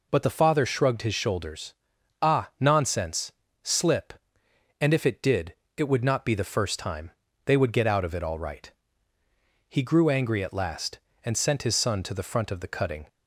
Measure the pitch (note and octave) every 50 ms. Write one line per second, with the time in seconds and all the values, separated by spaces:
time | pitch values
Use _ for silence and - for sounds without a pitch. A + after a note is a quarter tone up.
0 | _ _ - C#3+ - C3+ - - D#3+ D#3+ D#3 D3 B2+ - - - D3 C3 B2 G#2+
1 | - A2 G2 - - A#2 F#2+ F2+ E2 D#2 D#2 - - - _ _ _ _ _ _
2 | _ _ _ _ - D#3 D#3 C3 G2 - _ _ B2+ C#3 D3+ D#3 C3+ - - -
3 | F#2 D#2+ E2 - - - _ _ _ _ _ _ _ - - - - E3 C#3+ -
4 | - _ - _ _ _ _ _ _ _ _ _ _ _ _ _ D3 D3 D#3+ D3+
5 | - C#3+ G#2+ _ - C3+ B2+ F#2 E2 E2+ - _ _ _ _ - D3+ C3+ C3+ B2
6 | A#2 C3+ C3+ C3 _ B2+ A2 F#2+ F#2+ - - A#2 G2+ F#2 - - - G2+ D#2+ D2+
7 | D#2+ E2+ _ _ _ _ _ _ _ - C#3 C#3 C3+ A#2+ G#2+ A#2+ A2 A2 G2+ G2
8 | F2+ E2+ E2+ F2 E2 D#2+ D#2+ D#2+ D#2+ D2+ D2 - - - _ _ _ _ _ _
9 | _ _ _ _ _ _ _ _ _ _ _ _ _ _ - D3 C3 - D3+ E3+
10 | E3 D3+ C3+ C3+ C3 A2+ A2+ G2+ F#2 - - F#2+ F#2+ E2+ D2+ - - - - -
11 | _ _ _ _ _ A#2+ A2 - - D#3 D3 C3 - A#2+ G#2 - - B2 G#2+ G2
12 | F2+ - F#2 F#2+ F#2+ - - A#2+ G#2+ - G2+ F2 F2 - - - G2+ E2 D#2 D2+
13 | D2 - _ _ _